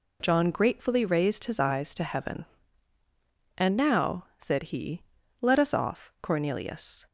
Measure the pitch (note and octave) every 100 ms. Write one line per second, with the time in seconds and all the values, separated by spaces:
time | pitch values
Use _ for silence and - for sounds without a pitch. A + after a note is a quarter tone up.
0 | _ _ - E3 F3 - A3 - - B3
1 | G#3 E3+ F#3+ G#3+ - A3+ C3+ C3+ D3 -
2 | D#3+ C#3 - - D#3 _ _ _ _ _
3 | _ _ _ _ _ - F#3+ G3+ D4 G#3
4 | - F3+ - _ - C#3 D3+ C#3 D3 E3+
5 | - _ _ _ A#3+ C4+ C#4+ - B2+ -
6 | - _ - D3+ D3 A#2 - - - -
7 | -